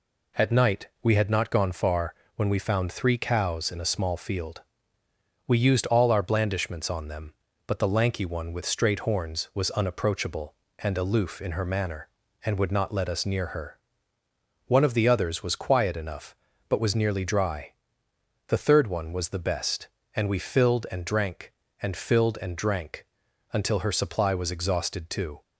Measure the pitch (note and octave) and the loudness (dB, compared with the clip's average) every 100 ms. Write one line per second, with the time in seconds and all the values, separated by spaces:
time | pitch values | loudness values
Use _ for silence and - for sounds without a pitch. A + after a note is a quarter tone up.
0 | _ _ _ - G#2+ A#2+ B2 G2 - _ | _ _ _ 0 2 4 4 0 -8 _
1 | A#2 G#2 G2+ A2 A2+ A2 F#2+ F2 G2 F2 | 2 4 4 2 2 2 2 0 0 2
2 | E2+ _ _ - G2+ G2+ - G2 F#2 - | -2 _ _ -2 0 2 0 0 0 0
3 | B2+ A#2+ - A#2 F#2+ E2 - E2+ E2+ - | 0 0 0 0 0 -2 -6 -4 -4 -2
4 | F#2+ F2 - F#2+ D#2+ - _ _ _ _ | -2 -2 -4 -4 -6 -12 _ _ _ _
5 | _ _ _ _ - A#2+ B2+ C3 - A#2+ | _ _ _ _ 0 2 4 2 4 4
6 | B2 G#2+ F#2 A2 G#2+ F#2 - F2 - E2+ | 4 2 2 0 2 -2 -4 -6 -4 -6
7 | D2+ D2+ D#2 _ _ _ - F#2+ G2 G#2+ | -6 -10 -12 _ _ _ -8 -2 2 2
8 | A#2+ - F2+ E2+ E2 E2+ - - A2 G#2 | 0 0 -4 -4 -4 -6 -6 0 0 2
9 | - G2+ E2 D#2+ - G2+ F#2 - F#2+ - | 0 -2 -2 -6 -6 -4 -2 0 -2 0
10 | G#2+ G2 F2 D#2+ D2+ _ _ - G#2 F#2 | -2 0 -4 -6 -10 _ _ -6 -2 -2
11 | F#2 A2+ F2 - F#2 E2 F2+ F#2+ F2+ D#2 | 0 0 0 -6 -6 -4 -2 -2 -4 -8
12 | - _ _ _ - G2 F#2+ G2+ G2 G2+ | -14 _ _ _ -4 0 0 0 0 -2
13 | F2+ E2+ G2+ F#2+ F2+ E2 D2 - _ _ | -2 -2 -2 -2 -2 -6 -10 -16 _ _
14 | _ _ _ _ _ _ _ B2 C#3+ A#2 | _ _ _ _ _ _ _ 4 4 4
15 | A2+ A#2+ E2+ E2 F2+ - - C3 G2+ E2 | 4 4 2 -2 -4 -6 2 2 2 -2
16 | D#2+ D2 - _ _ _ _ A2+ A2 A2+ | -6 -10 -12 _ _ _ _ 0 2 2
17 | G#2+ G2 F#2 G#2 F#2 D2+ - _ _ _ | 2 0 0 2 0 -2 -12 _ _ _
18 | _ _ _ _ - A#2+ - D3+ A#2 F2 | _ _ _ _ -2 0 6 4 4 -4
19 | E2 F2+ F2 F#2+ E2+ D#2 - - - _ | -4 -4 -4 -2 -2 -2 -2 -6 -10 _
20 | _ - G#2 F#2+ - C3+ B2 A#2+ - F#2 | _ -4 -2 -2 0 2 4 2 -4 -8
21 | E2+ G#2+ G2+ - - _ _ _ G2+ F2+ | -2 0 -2 -6 -18 _ _ _ -6 -4
22 | - A#2 A2+ G#2+ F#2+ E2+ G#2+ F#2+ D#2 - | 2 4 4 0 -6 -2 -2 -2 -4 -16
23 | _ _ _ _ _ G#2+ - G#2 G#2 - | _ _ _ _ _ -2 0 0 0 -2
24 | F#2+ - G2+ F#2 E2+ E2+ F2 F2 - F#2 | -2 0 2 0 -4 -4 0 0 -2 -8
25 | D#2+ - E2 C#2+ _ | -8 -6 -6 -8 _